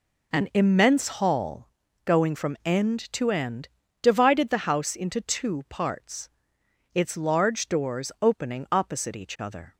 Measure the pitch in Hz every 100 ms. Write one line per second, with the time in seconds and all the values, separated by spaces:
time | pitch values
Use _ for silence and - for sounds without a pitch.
0 | _ _ _ 160 196 208 196 190 226 277
1 | - - 190 139 82 69 - _ _ _
2 | - 165 160 151 147 143 165 185 214 226
3 | - - 233 185 123 117 - _ _ _
4 | 240 220 254 277 269 240 - 147 - -
5 | 185 233 - - 240 156 - - 160 -
6 | _ - - _ _ _ _ _ _ 180
7 | 170 170 156 160 202 226 - 160 135 123
8 | 135 - 226 233 127 123 139 190 190 151
9 | 120 107 92 - 104 90 85